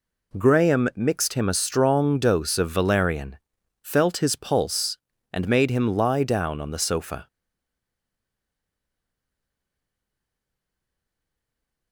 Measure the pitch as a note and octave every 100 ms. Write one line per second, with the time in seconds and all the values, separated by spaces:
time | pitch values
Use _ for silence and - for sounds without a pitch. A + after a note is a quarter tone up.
0 | _ _ _ G2 B2 D3+ E3+ C3 B2 -
1 | B2 - - B2 G2+ F2+ - C3 C3 C#3
2 | D3 C#3+ B2 F2+ D2+ - E2+ E2+ F#2 G2+
3 | F2+ D#2 C#2 C2+ _ _ _ _ - C#3+
4 | E3+ - D3+ - - C3+ D2+ - - -
5 | _ _ _ F#2 F2+ B2 C3+ B2 A#2+ F#2+
6 | A#2 C#3 C3 A2 E2 D2+ D2 D#2 - E2
7 | - C#2 - _ _ _ _ _ _ _
8 | _ _ _ _ _ _ _ _ _ _
9 | _ _ _ _ _ _ _ _ _ _
10 | _ _ _ _ _ _ _ _ _ _
11 | _ _ _ _ _ _ _ _ _